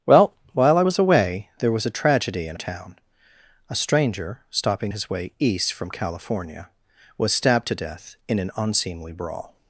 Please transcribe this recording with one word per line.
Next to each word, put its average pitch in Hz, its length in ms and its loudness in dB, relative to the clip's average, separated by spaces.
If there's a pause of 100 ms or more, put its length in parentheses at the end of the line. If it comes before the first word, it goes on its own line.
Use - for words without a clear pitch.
Well, 165 280 8 (200)
while 139 240 4
I 180 60 2
was 185 180 0
away 107 500 2 (100)
there 117 140 2
was 110 140 -2
a 117 40 0
tragedy 110 560 0
in 80 100 -10
town. 92 420 -12 (720)
A 120 60 -8
stranger, 107 760 0
stopping 101 440 -2
his 101 200 -8
way 92 300 -4
East 110 340 0
from 90 160 -8
California; 85 800 -6 (480)
was 107 160 0
stabbed 120 340 2
to 107 80 -2
death 80 400 -12 (120)
in 110 100 0
an 95 180 -2
unseemly 90 560 -4
brawl. 85 440 -10 (140)